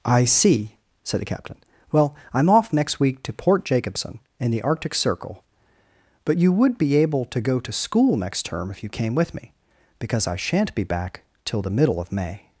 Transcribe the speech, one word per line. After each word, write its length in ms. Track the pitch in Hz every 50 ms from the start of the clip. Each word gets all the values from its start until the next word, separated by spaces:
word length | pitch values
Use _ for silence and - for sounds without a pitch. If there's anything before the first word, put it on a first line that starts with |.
| _
"I 200 | 113 120 123 123
see," 500 | 123 - - - 208 151 110 107 107 _ _ _ _ _ _ _
said 180 | - - -
the 40 | 95
Captain. 320 | 92 90 - - - - _ _ _ _ _ _ _
"Well, 240 | - 151 151 139 143 - - - -
I'm 160 | 127 147 180
off 240 | 202 226 220 - -
next 260 | 151 147 - - -
week 220 | 139 135 131 - -
to 100 | - 110
Port 320 | - - 180 196 190 -
Jacobson 540 | - 135 123 - 113 101 - - - - 113 _ _ _ _
in 120 | 123 117
the 100 | 117 110
Arctic 340 | - 135 160 156 - 160 -
Circle. 480 | - - 123 90 - - - - - _ _ _ _ _ _ _ _ _ _ _ _ _ _ _ _ _
But 120 | - 156
you 140 | 175 175 185
would 260 | 180 202 254 269 240
be 180 | - 156 143 139
able 280 | 147 156 160 151 135 123
to 160 | - - 127
go 180 | 107 131 127 127
to 120 | - -
school 460 | 101 - - - - 220 262 262 175
next 280 | 110 92 95 - - -
term 260 | - - 87 87 98
if 120 | 98 - -
you 60 | 104
came 260 | - - 113 113 120
with 180 | 156 170 - -
me, 200 | - - - _ _ _ _ _ _ _ _ _ _
because 280 | - - - 113 -
I 80 | - 90
shan't 400 | 92 - - - 190 214 208 -
be 80 | 117 95
back 400 | - 85 87 90 - - - _ _ _ _ _
till 160 | - - 107
the 80 | 98 92
middle 300 | 98 117 156 143 95 85
of 120 | 87 _
May." 320 | 98 101 92 85 98 101 _ _ _ _